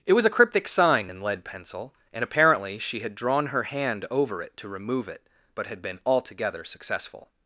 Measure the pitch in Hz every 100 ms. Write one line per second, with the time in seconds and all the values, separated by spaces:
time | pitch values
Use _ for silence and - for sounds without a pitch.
0 | - 220 220 - 233 202 - - 175 131
1 | 92 92 101 98 - 95 90 90 123 _
2 | _ 113 117 151 160 120 98 104 - 117
3 | 110 101 120 139 147 135 113 139 135 104
4 | 95 135 135 92 82 - 104 98 104 131
5 | 95 82 _ _ _ - 98 104 95 90
6 | - 131 - 95 107 82 82 - - 95
7 | - - - _